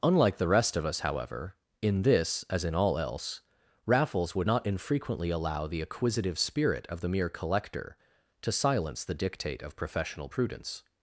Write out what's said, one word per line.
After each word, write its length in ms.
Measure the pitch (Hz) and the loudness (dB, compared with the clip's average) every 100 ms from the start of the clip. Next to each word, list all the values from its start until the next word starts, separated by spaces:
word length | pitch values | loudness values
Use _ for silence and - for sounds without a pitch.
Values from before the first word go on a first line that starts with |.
Unlike 340 | 156 180 110 - | 6 6 6 4
the 100 | 85 | 4
rest 300 | 101 - 85 | 4 4 0
of 80 | |
us, 140 | 78 - | -2 -2
however, 540 | 76 71 60 57 87 - _ _ | -2 -2 -4 -8 -10 -12 _ _
in 220 | 107 98 | 0 4
this 420 | 113 101 82 - - | 4 4 2 -4 -2
as 140 | 92 | -2
in 120 | 82 | 0
all 220 | 80 98 76 | 2 2 2
else, 440 | 69 69 - - _ _ _ _ | -2 -4 -8 -12 _ _ _ _
Raffles 500 | - 123 151 98 87 | 0 2 2 0 0
would 140 | 95 | 0
not 200 | 90 117 | 2 2
infrequently 640 | 104 95 - 147 - 82 85 | 0 -4 0 -2 0 -2 -2
allow 380 | 85 80 78 78 | 0 -2 -2 -2
the 140 | 80 | -4
acquisitive 580 | 78 - 120 113 92 80 | -6 -2 0 0 -2 -2
spirit 480 | - - 147 67 - | -2 0 0 0 -6
of 140 | 85 | -4
the 80 | 87 | -2
mere 200 | 95 87 | 0 -2
collector 680 | - 82 98 - 71 - - _ _ _ _ | -4 0 0 0 -10 -10 -16 _ _ _ _
to 100 | - | -4
silence 540 | - 139 131 78 67 | 0 2 2 -2 -6
the 100 | - | -6
dictate 460 | 80 92 - 78 65 | -2 -2 -2 -6 -6
of 160 | 76 - | -10 -8
professional 520 | - 85 78 - 71 | -4 -4 -4 -8 -6
prudence. 580 | - 123 - - - _ _ | -2 -2 -4 -10 -12 _ _